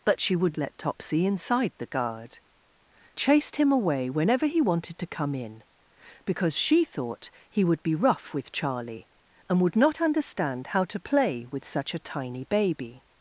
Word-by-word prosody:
But - - +3
she 190 - +3
would 175 -3 0
let 145 -3 -4
Topsy 160 +4 -1
inside 200 +4 0
the - - -7
guard; 115 -3 -5 0.7
chased 295 +2 +3
him 295 -1 +4
away 165 - +1
whenever 200 - +2
he 315 +2 +2
wanted 170 - -1
to 175 - -7
come 145 -2 -2
in, 110 -4 -9 0.6
because 170 -5 0
she 320 +2 +5
thought 125 - -7 0.2
he 200 -4 +2
would 170 -1 +2
be 160 - 0
rough 235 +10 +1
with 140 -4 -6
Charlie 120 -5 -5 0.4
and 180 0 +4
would 180 +1 +2
not 300 +7 +5
understand 285 - 0
how 190 -2 +1
to 205 - -5
play 215 - +1
with 135 -1 -7
such 140 +2 -3
a 165 - -4
tiny 130 -4 -7
baby. 145 - -1
170 Hz, 175 wpm, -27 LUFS, -, 0.7 s, she